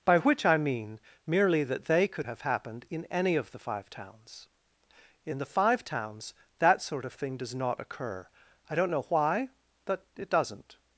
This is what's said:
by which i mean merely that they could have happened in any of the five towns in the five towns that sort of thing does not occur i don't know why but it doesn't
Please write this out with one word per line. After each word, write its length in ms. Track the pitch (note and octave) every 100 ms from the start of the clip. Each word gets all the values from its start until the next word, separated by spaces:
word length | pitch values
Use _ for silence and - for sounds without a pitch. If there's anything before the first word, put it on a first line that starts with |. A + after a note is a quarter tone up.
by 140 | - F3
which 260 | C4 C#4+
i 120 | F#3 D#3+
mean 420 | D3 A#2+ G#2+ G#2+ _ _
merely 380 | - F3 G3 D#3+
that 220 | C3 C3
they 220 | - E3 F#3+
could 200 | -
have 160 | C3 A2+
happened 460 | C#3+ A#2 B2 A2+ -
in 180 | E3 -
any 260 | F3 F#3 D#3+
of 140 | A#2+
the 80 | A#2+
five 320 | - G#2 -
towns 580 | - G2 A2 A2+ - - _ _ _ _ - - _ -
in 120 | C3+
the 80 | C#3+
five 380 | G3 G#3 A#3+
towns 500 | - C3+ A2 A2 - _ _ _
that 240 | E3 F#3+
sort 220 | - C#3+
of 80 | B2
thing 240 | - C#3 C3
does 180 | B2
not 240 | B2+ B2+ -
occur 480 | - - B2 F#2 - _ _ _ _
i 60 |
don't 160 | D#3 F#3
know 140 | D#3 -
why 420 | E3 D3+ F#3+ C4 _ _ _
but 200 | - F#3 _ -
it 140 | G3+
doesn't 480 | E3+ C3+ G2+ - - _